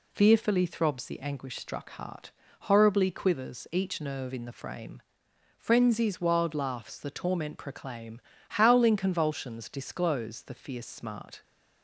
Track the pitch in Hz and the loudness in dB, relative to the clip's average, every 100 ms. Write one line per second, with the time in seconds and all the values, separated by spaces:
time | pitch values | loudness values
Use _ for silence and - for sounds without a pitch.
0 | _ - 208 220 - 190 175 - 160 131 | _ 4 6 6 4 0 0 0 0 0
1 | - 151 143 139 131 - - 123 - - | -10 -8 -6 -6 -8 -12 -8 -8 -8 -12
2 | - - - _ _ _ - 202 214 196 | -10 -12 -18 _ _ _ 2 6 6 4
3 | 190 - 190 143 131 127 - 180 190 - | 0 2 0 0 -4 -10 -4 -4 -2 -4
4 | 147 135 131 127 120 - 123 123 113 117 | -4 -4 -4 -6 -8 -10 -10 -10 -12 -14
5 | _ _ _ _ _ _ - 240 247 233 | _ _ _ _ _ _ 2 4 4 4
6 | 226 180 170 170 170 151 135 123 - - | 0 0 2 2 2 -2 -4 -6 -10 -10
7 | 143 - 180 180 151 - - - 135 120 | -8 -4 -4 -2 -4 -8 -10 -10 -10 -10
8 | 117 117 _ _ _ - 220 247 233 214 | -10 -14 _ _ _ 4 6 8 6 4
9 | 190 175 156 151 127 113 - - - - | 2 2 0 0 -8 -10 -8 -10 -10 -2
10 | 175 139 113 110 - - - 123 - - | 0 0 -4 -10 -12 -12 -8 -8 -10 -10
11 | 117 107 - - _ _ _ _ | -8 -8 -12 -18 _ _ _ _